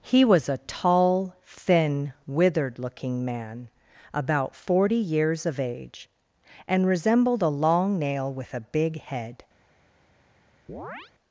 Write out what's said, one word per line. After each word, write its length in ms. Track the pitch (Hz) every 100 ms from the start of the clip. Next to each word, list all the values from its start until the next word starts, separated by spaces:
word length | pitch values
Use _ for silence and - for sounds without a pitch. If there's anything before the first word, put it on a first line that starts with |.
He 240 | - 254
was 240 | 254 180 -
a 80 | 135
tall, 760 | - - 180 180 180 185 190 _
thin, 680 | _ - - 170 156 143 143 -
withered 540 | - 139 180 160 135 120
looking 440 | 123 - 131 123
man, 460 | 123 120 110 120 120 _ _ - -
about 420 | 147 135 151 131
forty 420 | - - 180 196 233
years 480 | 196 156 156 160
of 140 | 170 139
age, 500 | 127 123 123 - - _ _ _ _ - -
and 200 | 185 185
resembled 560 | 180 220 233 247 240
a 60 | 165
long 500 | 143 156 170 190 196
nail 340 | 143 139 135
with 200 | 131 -
a 80 | 123
big 380 | 117 156 160 156
head. 440 | - 131 113 123 _ _ _ _ _ _ _ _ _ _ _ _ - - - 302 381 _ _